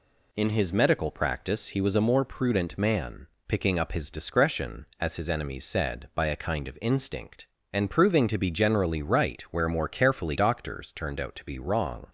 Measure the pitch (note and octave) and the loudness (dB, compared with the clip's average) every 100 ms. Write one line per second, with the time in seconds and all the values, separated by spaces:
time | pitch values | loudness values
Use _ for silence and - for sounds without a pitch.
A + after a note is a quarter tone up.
0 | _ _ _ - G#2+ A2 F#2 G2 C#3+ D#3+ | _ _ _ -2 0 2 2 2 2 2
1 | D#2 - D2 B1+ - G#2+ - G2 G2 G2+ | 0 0 -2 -2 -2 -2 0 0 2 2
2 | A2 C3 C3 - B2+ G#2 F2 - G#2+ G#2+ | 4 2 0 -2 0 2 0 0 0 0
3 | A#2 - - _ - G#2 G2 F2 E2 E2+ | -4 -10 -18 _ -4 0 2 0 0 -2
4 | D2 D#2 - - D3+ - B1 A1 D2+ _ | -4 -4 0 2 2 0 -6 -8 -14 _
5 | E2+ - D#2 D#2+ C#2+ C2+ - G#2 C#2 B1 | -4 -2 -2 -2 -2 -2 0 0 0 -4
6 | C2+ - D#2 D2 - D#2 C2+ - A#2 C3+ | -8 -2 -2 -2 -2 -4 -4 -4 0 0
7 | - - - - - _ _ G2+ G2+ - | 0 -4 -10 -18 -20 _ _ -2 0 4
8 | G3 E3+ A2+ G#2+ F#2 E2 G#2+ A2 F2 D#2+ | 6 6 4 2 0 2 2 4 2 0
9 | D2 B2+ D#2+ A#1 - E2+ E2 E2 D#2 - | 0 0 0 -4 -6 -2 0 0 -2 2
10 | C3 - E2 D2 G#2 A#2+ - - - - | 2 2 -2 2 2 0 -8 -12 -12 -8
11 | D2+ C#2+ B1+ - - B1+ C#2 A2 D#2+ A2 | -6 -4 -8 -10 -10 -8 -2 0 -2 -6
12 | - | -12